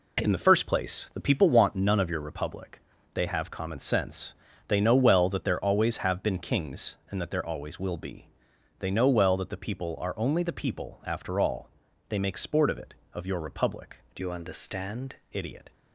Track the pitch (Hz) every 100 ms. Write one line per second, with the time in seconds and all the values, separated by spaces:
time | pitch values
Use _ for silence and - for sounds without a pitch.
0 | _ - - 90 - 180 - 80 60 -
1 | - - - 139 185 120 101 98 98 104
2 | 87 82 73 - 85 92 - - _ _
3 | _ - 90 82 80 - 85 78 - 104
4 | 73 - - - _ - - 101 107 131
5 | 123 95 92 95 - 87 101 104 117 117
6 | 95 92 107 90 - 113 76 90 - -
7 | _ 95 87 92 85 78 76 - 95 87
8 | 73 52 - _ _ _ _ _ 95 101
9 | 131 117 95 92 92 - - 95 85 71
10 | 90 95 123 160 170 - 135 78 64 -
11 | - 85 - 92 87 62 - _ _ _
12 | _ 101 98 - - 151 135 73 - -
13 | _ - 87 92 78 - 120 87 - -
14 | _ - 92 87 85 - - 95 95 113
15 | 131 - _ 101 82 - - _ _